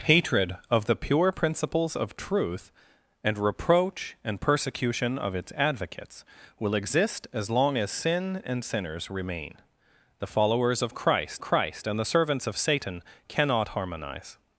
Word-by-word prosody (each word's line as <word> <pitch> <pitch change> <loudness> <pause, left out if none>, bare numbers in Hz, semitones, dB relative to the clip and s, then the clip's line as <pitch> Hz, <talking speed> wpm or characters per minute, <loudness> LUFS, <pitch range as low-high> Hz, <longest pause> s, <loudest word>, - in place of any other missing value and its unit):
Hatred 100 - +5
of 115 -3 +3
the 120 - +3
pure 170 +7 +3
principles 160 -1 -1
of - - -3
truth, 95 - -3 0.5
and 105 0 +1
reproach 170 - +2
and 105 -4 -4
persecution 130 -3 +1
of 100 -6 -3
its 90 0 -6
advocates, 140 - -3 0.3
will 105 -2 -1
exist 150 - +1
as 105 -4 -4
long 130 +3 +3
as 100 -3 -1
sin 185 +3 -1
and 125 -2 -3
sinners 85 -6 -4
remain. 90 -6 -6 0.6
The - - -5
followers 115 +3 +2
of 120 -2 -2
Christ - - +1
Christ - - 0
and 105 0 -1
the 110 - 0
servants 150 -6 +2
of 110 - -3
Satan 100 - 0 0.2
cannot 120 -8 +2
harmonize. 80 -8 -7
120 Hz, 145 wpm, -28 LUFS, 100-150 Hz, 0.6 s, Hatred